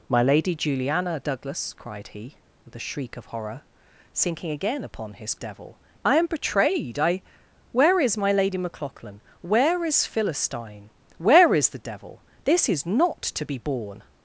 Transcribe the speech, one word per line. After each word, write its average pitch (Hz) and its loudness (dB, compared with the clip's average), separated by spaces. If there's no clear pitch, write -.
"My 120 4
Lady 156 4
Juliana 147 -2
Douglas!" 135 -6
cried 104 -12
he, 107 -14
with - -20
a 117 -10
shriek - -8
of 117 -14
horror, 113 -6
sinking 170 -2
again 196 -4
upon 110 -10
his 107 -10
devil. - -12
"I 240 4
am 339 4
betrayed 220 0
I 175 0
Where 339 4
is 240 2
my 202 2
Lady 196 2
Maclaughlan? 127 -8
Where 285 2
is 311 0
Philistine? 117 -4
Where 247 8
is 147 2
the 127 -6
devil! 104 -12
This 339 2
is 156 0
not 254 0
to - -6
be 135 -4
borne! 110 -4